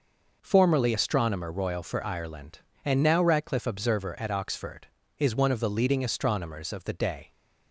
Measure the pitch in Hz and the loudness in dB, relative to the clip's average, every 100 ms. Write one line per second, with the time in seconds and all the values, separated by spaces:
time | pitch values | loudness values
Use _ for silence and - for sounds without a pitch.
0 | _ _ _ _ - 190 180 156 120 107 | _ _ _ _ 4 6 6 6 4 0
1 | - 139 117 98 85 87 92 87 - 113 | 0 2 2 0 -4 -2 -2 -2 -4 -6
2 | 107 90 82 78 71 - _ _ 143 135 | -4 -6 -6 -10 -14 -20 _ _ -2 2
3 | 151 170 170 151 - 127 - 98 110 107 | 2 4 4 2 0 -4 -2 -2 0 0
4 | 92 - 107 98 95 - 80 - - _ | -2 -6 -4 -4 -4 -8 -10 -12 -20 _
5 | _ _ 139 113 135 120 110 104 123 135 | _ _ -2 2 0 2 0 0 2 0
6 | 127 - 127 104 82 78 80 98 - 90 | -2 -2 -2 -2 -4 -10 -10 -8 -8 -2
7 | 95 76 76 _ _ _ _ | -4 -4 -14 _ _ _ _